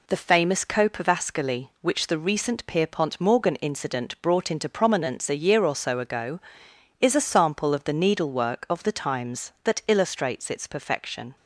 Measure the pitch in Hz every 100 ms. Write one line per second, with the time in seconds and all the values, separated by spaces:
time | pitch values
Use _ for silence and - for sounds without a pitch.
0 | _ 185 - 175 175 190 - - 208 -
1 | 180 175 - - 135 123 135 _ 165 -
2 | - 160 170 208 - 233 - 170 160 -
3 | 156 - 185 240 202 147 151 143 - 127
4 | 120 - 170 180 - 160 156 - 226 202
5 | 151 123 - 147 170 220 175 139 - 123
6 | 123 120 117 165 - - - _ _ _
7 | 254 285 - 202 165 147 147 143 151 151
8 | 190 208 151 127 117 127 - 175 214 -
9 | 147 131 120 123 - _ - 220 - 208
10 | 180 - 131 113 - - - 147 - -
11 | - - 117 139